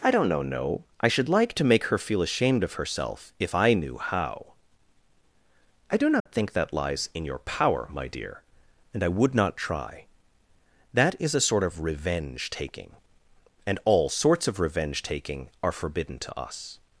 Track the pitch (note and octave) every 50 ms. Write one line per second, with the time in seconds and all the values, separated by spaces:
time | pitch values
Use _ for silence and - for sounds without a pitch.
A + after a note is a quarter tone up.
0 | - C4 B3+ A3+ D#3 F#2+ D#2+ C#2+ C#2 C2+ C2+ - C2 C#2+ - - - _ _ _
1 | - A#2+ - - B2+ C#3+ F3 G#3 A#3 A#3+ - - D#3 B2 A2+ A2+ - - - G2+
2 | - - G#2+ F#2+ E2+ - - - B2 C3 C3 A#2 F#2 - - - D2 - - -
3 | C2+ A1+ G#1 - - - _ _ F#2+ E2+ - F2 G#2 A#2 A#2 F#2+ D2+ C2+ B1 A1+
4 | - - - F#2 D#2+ C2 G1+ - - - - _ _ _ _ _ _ _ _ _
5 | _ _ _ _ _ _ _ _ _ _ _ _ _ _ _ _ _ _ - G#3+
6 | C#4+ D#4 D#4 B3 - - - - G#2 - - F2+ D#2+ - - D2 C#2+ C#2+ C#2+ -
7 | - - _ E2 D#2+ C#2+ C2 C#2 _ - - - D#3 C#3+ F2 B1 A#1+ - C#2+ C#2+
8 | C2 B1+ - B1 G#1 G1+ - - _ _ _ - _ _ _ _ _ _ - G#2+
9 | F#2 F2 F2+ G2 B2 C3+ C3 A2 G2+ F2 - - - - E2+ D2 B1 G#1+ - -
10 | - _ _ _ _ _ _ _ _ _ _ _ _ _ _ _ _ _ - A#2
11 | C3+ F3 F#3 - E3 D3+ - - - - A2+ G2+ F#2+ F2 D#2+ E2 D#2 D#2+ D#2 D2
12 | D2+ F2+ F2 E2+ D2+ C#2 B1+ B1 - - - - D2 C2+ - G#1 G1+ G1+ - -
13 | _ _ _ _ _ _ _ _ _ _ _ _ _ G2+ G2 - - A2 G#2 F2
14 | D2+ C2+ - - - D3+ E3+ E3+ - C3+ G2+ F#2+ F2 D#2 D#2 E2 D#2 D2 C#2 -
15 | - - D#2+ C#2+ - - C#2+ C2+ C2 - _ _ - F2 - - - D#2+ D2+ F2
16 | D#2 - C#2+ - - - - - C2 - - - - - - - _ _ _ _